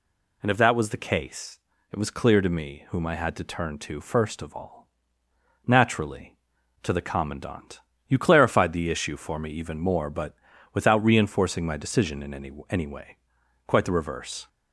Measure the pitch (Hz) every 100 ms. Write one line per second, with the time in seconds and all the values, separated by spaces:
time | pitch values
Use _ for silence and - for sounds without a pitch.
0 | _ _ _ _ 104 101 113 120 107 -
1 | - 90 73 - - - _ _ _ 101
2 | 107 - 123 104 95 85 73 71 - 90
3 | 82 82 82 - 82 - 82 73 - 80
4 | - 123 107 - 71 - - - _ _
5 | _ _ _ _ _ _ - 127 120 -
6 | 73 67 85 _ _ _ _ _ - 87
7 | - 90 76 71 67 71 _ - _ _
8 | _ 131 - 156 123 113 87 87 85 80
9 | - 73 - 78 78 76 82 78 90 87
10 | 76 76 76 _ _ - _ 104 113 110
11 | 110 113 101 - 90 - 82 76 - -
12 | 90 71 71 69 69 71 - 98 73 69
13 | - - _ _ _ _ - 117 98 87
14 | 76 64 - - - _ _